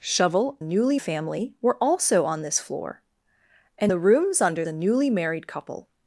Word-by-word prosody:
Shovel 195 +10 +1
newly 220 - 0
family 165 - -6
were 245 +1 +2
also 340 +9 +3
on 160 -1 -3
this 150 0 +1
floor, - - -10 0.8
and 205 -2 +2
the 185 -3 +1
rooms 335 - +4
under 165 -1 +1
a - - -5
newly 215 - 0
married 165 -7 -2
couple. - - -12
195 Hz, 160 wpm, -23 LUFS, 165-260 Hz, 0.8 s, rooms